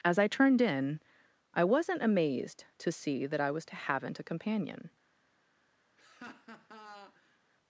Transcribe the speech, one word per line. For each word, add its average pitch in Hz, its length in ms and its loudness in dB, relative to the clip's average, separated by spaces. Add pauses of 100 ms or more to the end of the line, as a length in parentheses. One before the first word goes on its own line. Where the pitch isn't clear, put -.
As 175 140 2
I 208 100 4
turned 269 340 6
in, 147 380 2 (540)
I 170 100 4
wasn't 294 380 2
amazed 160 640 0 (120)
to - 140 -2
see 139 340 -4
that 143 140 -4
I 143 120 0
was 160 140 -6
to - 100 -16
haven't 135 440 -4
a 143 40 -12
companion. 180 680 -4 (2750)